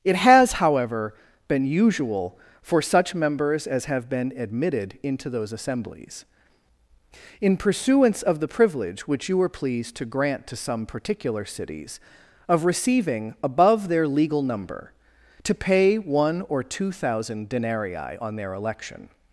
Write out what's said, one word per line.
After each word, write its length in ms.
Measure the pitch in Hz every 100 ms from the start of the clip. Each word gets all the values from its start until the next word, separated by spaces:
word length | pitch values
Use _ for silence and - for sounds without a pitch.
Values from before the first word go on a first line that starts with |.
It 120 | 185 185
has, 360 | 220 262 254
however, 600 | - 165 139 117 113 107 - _ _ _
been 180 | 139
usual 760 | 135 160 226 185 127 101 87 - - _
for 200 | - 165
such 340 | - 180 185
members 520 | 175 151 143 147 151 -
as 180 | 131
have 240 | - 131 120
been 240 | 127 127 131
admitted 600 | 113 113 170 127 98 -
into 260 | 139 135 147
those 240 | 120 107
assemblies, 720 | 113 - 127 95 - - - - _ _ _ _ _ _ _ _ - - -
in 160 | 202 185
pursuance 640 | 208 180 - 277 247 196
of 180 | - 156
the 80 | 156
privilege 600 | - 226 147 92 101 -
which 200 | 139 -
you 100 | 185
were 120 | 180
pleased 460 | - 135 120 117
to 100 | -
grant 400 | 120 131 143 135
to 100 | -
some 300 | 123 - 117
particular 580 | 110 147 - 208 135 107
cities, 560 | 104 - 80 78 73 - _ - _ _ -
of 160 | 170
receiving 680 | 170 175 - 254 170 113 110 -
above 440 | 139 127 185 220 196
their 220 | 165 156
legal 340 | 139 156 147
number, 500 | 135 107 90 - - _ _ _ _ _
to 100 | -
pay 440 | 202 - 190 190 220
one 440 | 196 143 151 170 190
or 160 | 139
two 280 | 123 - 196
thousand 560 | 180 139 110 110 107 107
denarii 680 | 123 113 113 101 82 65 78
on 160 | 110 107
their 180 | 98
election. 560 | 95 107 107 - - - _ _